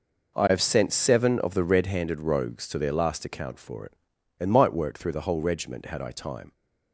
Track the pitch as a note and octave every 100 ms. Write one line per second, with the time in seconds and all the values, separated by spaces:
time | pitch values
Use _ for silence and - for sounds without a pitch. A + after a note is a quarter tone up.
0 | _ _ _ - G2 F#2+ - A#2 - -
1 | - A#2 B2 B2 F2+ G2 F2 F#2 F#2 F#2+
2 | E2 D#2 D#2 D2 A#1+ A#1 - D2+ C#2+ D2+
3 | E2 D2+ - - C#2 - - A1 G#1 _
4 | _ _ _ _ F#2+ A#2+ C3 E2 D2+ -
5 | F2 D2+ F#2 E2 E2+ E2+ - B1 - D2
6 | B1+ - D2+ A#1+ G1+ _ _ _ _